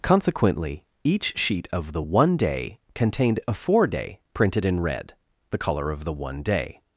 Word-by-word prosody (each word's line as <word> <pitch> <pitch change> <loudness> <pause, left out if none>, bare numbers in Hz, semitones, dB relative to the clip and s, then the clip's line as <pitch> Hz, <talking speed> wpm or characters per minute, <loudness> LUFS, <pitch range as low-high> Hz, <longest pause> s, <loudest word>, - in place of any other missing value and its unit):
Consequently 105 - +2 0.2
each 190 +8 +1
sheet 95 -6 +1
of 85 -4 -4
the 80 - -2
one 145 - +4
day 70 - -2 0.2
contained 110 0 +2
a 120 - 0
four 195 - +4
day 105 0 -6
printed 105 -2 +2
in 90 -2 +1
red, 85 -6 -4 0.4
the - - -2
colour 75 +1 -2
of 75 0 -7
the 80 - -3
one 70 -1 -7
day. - - -2
95 Hz, 170 wpm, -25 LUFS, 75-120 Hz, 0.4 s, one